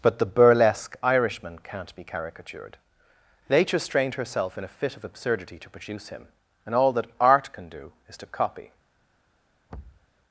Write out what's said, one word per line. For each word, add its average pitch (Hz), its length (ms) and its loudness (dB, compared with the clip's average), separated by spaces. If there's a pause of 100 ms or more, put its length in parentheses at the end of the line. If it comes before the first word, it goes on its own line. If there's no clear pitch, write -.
But 113 180 2
the 113 60 2
burlesque 117 760 4
Irishman 113 560 -2
can't - 360 -14
be 90 80 -18
caricatured. - 760 -12 (720)
Nature 165 300 4
strained 131 360 -2
herself 113 420 -4
in 101 60 -8
a 95 40 -10
'fit - 300 -8
of 110 60 -14
absurdity 95 560 -6
to - 100 -20
produce - 400 -12
him, 113 180 -14 (380)
and 110 80 -6
all 131 200 4
that 117 260 -4
Art 135 340 6
can 87 160 -16
do 76 220 -16 (160)
is - 100 -20
to - 80 -14
copy.' - 480 -6 (1600)